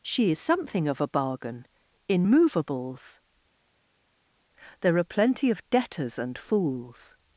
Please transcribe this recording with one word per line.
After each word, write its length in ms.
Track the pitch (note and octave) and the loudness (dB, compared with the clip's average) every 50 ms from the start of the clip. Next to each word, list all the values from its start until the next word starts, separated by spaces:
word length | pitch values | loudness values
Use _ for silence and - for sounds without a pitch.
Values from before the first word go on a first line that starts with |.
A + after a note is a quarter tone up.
| _ | _
"She 280 | - - - A#3 F#3 | -4 0 2 2 2
is 100 | D#3 - | 2 2
something 480 | - - E4 F#4 D#4+ - - F#3+ D#3 D3 | 2 0 0 0 0 -4 -4 -2 0 0
of 140 | C3+ - | 0 0
a 60 | D3+ C#3 | -2 0
bargain, 580 | - C#3+ C3+ C3 C3 - - A#2 A#2+ A#2+ A#2+ _ _ _ _ _ _ _ _ - | 0 -2 -2 -2 -4 -6 -8 -12 -12 -12 -16 _ _ _ _ _ _ _ _ 0
in 180 | G3 F3+ F3+ | 0 2 4
movables. 920 | G3 A#3+ D#4 F4 D#4 - F3 D3+ - C#3 B2+ B2+ B2+ B2+ C3 - - - _ _ _ _ _ _ _ _ _ _ _ _ _ _ _ _ _ _ _ _ _ _ _ _ _ _ _ _ _ - - - _ | 4 6 6 6 4 2 0 -2 -2 -6 -6 -6 -8 -10 -10 -10 -10 -10 _ _ _ _ _ _ _ _ _ _ _ _ _ _ _ _ _ _ _ _ _ _ _ _ _ _ _ _ _ -20 -20 -14 _
There 160 | - F#3 E3 | 0 2 2
are 80 | F3 F3 | 2 0
plenty 460 | _ - G#3+ G#3 B3+ B3+ - - B3+ | _ 0 2 2 2 2 2 2 0
of 180 | G#3+ - _ _ | 0 -2 _ _
debtors 480 | - B3+ B3 - - - C#3 A#2+ - | 2 2 2 0 -6 -6 -4 -4 -4
and 220 | - A#2 B2+ B2 - | -4 -6 -6 -6 -10
fools." 760 | - - A3 G#3 F#3 C#3+ C3 B2 A#2+ B2 A#2+ - - - - _ _ _ _ | -4 -2 0 0 0 0 -2 -4 -10 -14 -16 -16 -16 -16 -16 _ _ _ _